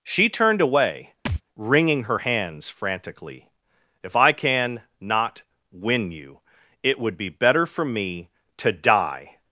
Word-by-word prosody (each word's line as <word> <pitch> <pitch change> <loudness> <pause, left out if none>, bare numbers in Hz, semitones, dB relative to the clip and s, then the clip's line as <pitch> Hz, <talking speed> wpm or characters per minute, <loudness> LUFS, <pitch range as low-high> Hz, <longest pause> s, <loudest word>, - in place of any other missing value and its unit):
She 195 +5 +3
turned 220 -3 +3
away, 140 +2 +1 0.4
wringing 145 +4 +3
her - - -1
hands 100 - -3
frantically. 65 0 -9 0.5
"If - - -13
I - - +8
can 120 -3 0 0.2
not 110 +3 -1 0.3
win 110 +1 -2
you, 70 -4 -17 0.4
it 135 +1 +2
would 115 -2 -4
be 100 -3 -6
better 165 - +3
for 170 0 -5
me 95 - -5 0.3
to - - +1
die!" - - +1
115 Hz, 130 wpm, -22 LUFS, 95-145 Hz, 0.5 s, I